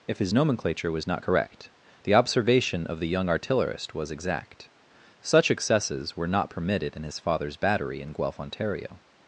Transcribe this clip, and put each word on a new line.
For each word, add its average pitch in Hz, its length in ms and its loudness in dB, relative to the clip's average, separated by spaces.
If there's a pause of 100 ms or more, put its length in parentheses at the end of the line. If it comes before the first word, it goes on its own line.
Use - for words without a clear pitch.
If - 120 -4
his 92 140 2
nomenclature 110 600 2
was 80 140 -2
not 90 180 -2
correct, - 500 0 (320)
the 98 100 4
observation 117 720 4
of 82 140 -6
the 85 80 0
young 90 200 0
artillerist - 640 -2
was 78 160 -6
exact. 80 580 -6 (520)
Such - 300 4
excesses 90 680 0
were 85 120 -2
not 92 220 0
permitted 85 460 -2
in 78 80 -10
his 76 140 -10
father's 73 380 -2
battery 71 460 -2
in 73 100 -12
Guelph, 69 280 -4
Ontario. 82 600 -6 (280)